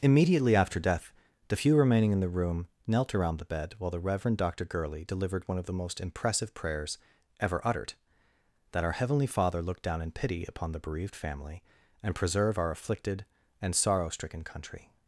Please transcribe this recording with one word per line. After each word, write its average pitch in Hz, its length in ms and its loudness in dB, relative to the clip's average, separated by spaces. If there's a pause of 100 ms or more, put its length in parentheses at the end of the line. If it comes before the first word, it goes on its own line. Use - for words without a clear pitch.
Immediately 139 520 6
after 95 240 4
death 85 340 0 (360)
the 107 60 2
few 143 220 4
remaining 117 380 6
in 98 80 4
the 90 80 2
room 87 400 -2 (180)
knelt 117 260 2
around 82 260 0
the 76 60 -10
bed 80 340 -8
while 90 120 -4
the 87 80 -6
Reverend 98 380 0
Doctor 90 260 -2
Gurley 78 400 -6
delivered 95 460 -4
one 92 80 -2
of 90 80 -4
the 92 80 -6
most 87 260 -4
impressive 104 560 -4
prayers 76 440 -6 (420)
ever 90 260 0
uttered, 80 280 -4 (760)
that 85 140 -2
our 85 80 0
Heavenly 139 340 2
Father 87 340 0
look 87 220 -6
down 82 180 -2
in 82 120 -6
pity 85 340 -4
upon - 240 -6
the 80 80 -6
bereaved 80 380 -6
family 73 460 -8 (380)
and 104 140 -2
preserve 98 420 2
our 85 140 0
afflicted 98 540 -4 (360)
and 92 140 -2
sorrow 92 340 2
stricken 82 360 -10
country. - 460 -14 (160)